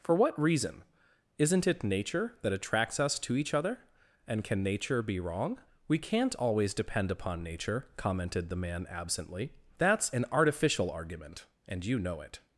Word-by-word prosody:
"For 170 -2 +4
what 160 - +4
reason? 155 -3 +2 0.5
Isn't 180 +5 +4
it 175 - +2
Nature 115 - -1
that 100 - 0
attracts 110 +5 0
us 140 0 +3
to 125 - -2
each 145 +2 0
other 190 - +1 0.5
and 110 -3 -2
can 100 -1 -1
Nature 100 +6 0
be 105 -4 -3
wrong?" 95 - -3 0.3
"We 155 +1 +3
can't 230 +10 +1
always 105 -5 +2
depend 100 -2 -1
upon 85 -2 -5
Nature," 85 +10 -4
commented 90 -3 -2
the 90 - -5
man 90 0 -5
absently. 90 - -4 0.2
"That's 210 +5 +5
an 120 -1 0
artificial 150 - +4
argument, 80 -2 -11 0.2
and 90 0 -7
you 125 +3 +1
know 90 -3 -4
it." - - -14
110 Hz, 165 wpm, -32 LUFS, 90-150 Hz, 0.5 s, That's